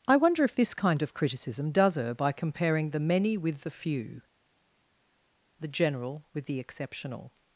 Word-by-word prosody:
I 265 +1 +9
wonder 335 0 +5
if 265 - +2
this 240 -3 +3
kind 175 -6 +2
of 150 - -2
criticism 140 0 -2
does 195 +1 +5
err 120 -2 -2
by 140 +4 +1
comparing 155 0 -1
the 155 - -2
many 185 +8 +2
with 165 -6 -3
the 165 - -7
few, 145 -7 -6 1.4
the 160 - -7
general 145 -1 -1
with 150 -3 -6
the 140 -2 -4
exceptional. 130 - -9
155 Hz, 165 wpm, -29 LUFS, 140-180 Hz, 1.4 s, I